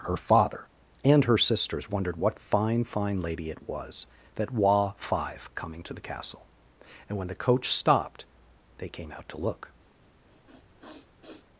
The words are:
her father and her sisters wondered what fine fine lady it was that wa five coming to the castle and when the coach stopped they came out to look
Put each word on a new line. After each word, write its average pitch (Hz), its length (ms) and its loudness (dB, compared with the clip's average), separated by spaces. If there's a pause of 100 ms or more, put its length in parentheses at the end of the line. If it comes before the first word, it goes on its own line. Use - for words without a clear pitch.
her 87 120 -2
father - 500 2 (380)
and 143 200 6
her 117 120 4
sisters - 540 2
wondered 92 260 -2
what 95 220 0
fine 110 460 0
fine 101 360 -2
lady 82 300 -6
it 76 160 -12
was 71 400 -8 (260)
that 110 180 -4
wa 101 460 4
five - 560 -4
coming 82 300 -10
to - 100 -10
the 80 80 -10
castle - 460 -10 (600)
and 104 120 -4
when 92 80 -6
the - 160 -8
coach 123 260 4
stopped - 560 2 (540)
they 92 100 -8
came - 220 -12
out - 180 -14
to 76 100 -10
look - 340 -4 (1900)